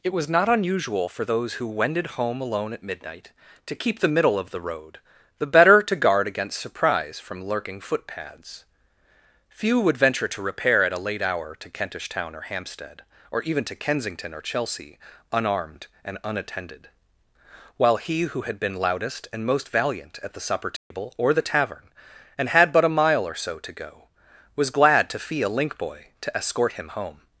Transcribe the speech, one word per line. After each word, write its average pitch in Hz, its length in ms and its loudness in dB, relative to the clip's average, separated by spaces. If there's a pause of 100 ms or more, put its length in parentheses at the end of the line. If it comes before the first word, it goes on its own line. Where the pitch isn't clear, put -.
It 185 100 0
was 156 160 -2
not 175 200 4
unusual 180 600 0
for - 160 -4
those 117 300 -2
who 120 120 -6
wended 127 400 -2
home 123 340 -4
alone 110 320 -4
at - 100 -12
midnight, 87 480 -10 (360)
to 147 80 -6
keep 214 240 -4
the 185 80 4
middle 151 320 4
of 90 100 -6
the 90 120 -6
road, 78 360 -10 (400)
the 151 80 -2
better 175 380 10
to 202 120 -2
guard 101 320 4
against 101 320 -6
surprise 85 600 -2
from 92 260 -12
lurking 101 340 -6
footpads; - 880 -10 (840)
few 233 320 0
would 170 180 2
venture 127 300 4
to - 140 -8
repair 101 420 2
at 90 100 2
a 90 60 -4
late 101 220 -4
hour 85 320 -2
to - 160 -16
Kentish 90 400 -8
Town 85 240 -6
or 78 80 -14
Hampstead, 82 600 -12 (260)
or 117 140 -4
even 151 220 -2
to 101 100 -10
Kensington 104 580 -4
or 78 80 -12
Chelsea, - 560 -6 (340)
unarmed 98 540 -2 (180)
and 98 200 -8
unattended; 92 680 -8 (880)
while 120 200 6
he 165 260 -2
who 135 180 -4
had 107 180 -6
been 98 180 -2
loudest 92 540 -2
and 110 140 -6
most 135 240 0
valiant 113 540 -2
at 101 100 -10
the - 80 -12
supper 95 300 -4
table 95 440 -10
or 123 160 2
the 151 120 2
tavern, - 480 -2 (480)
and 127 100 -2
had 165 240 6
but 165 120 6
a 160 100 0
mile 151 320 2
or 80 80 -8
so 80 240 -8
to - 120 -14
go, 78 340 -16 (500)
was 139 160 0
glad 143 400 6
to 117 80 -8
fee 151 240 -4
a 101 60 2
link 135 280 -2
boy 76 300 -8 (140)
to - 140 -6
escort 120 380 0
him 85 140 -12
home. 90 340 -10 (180)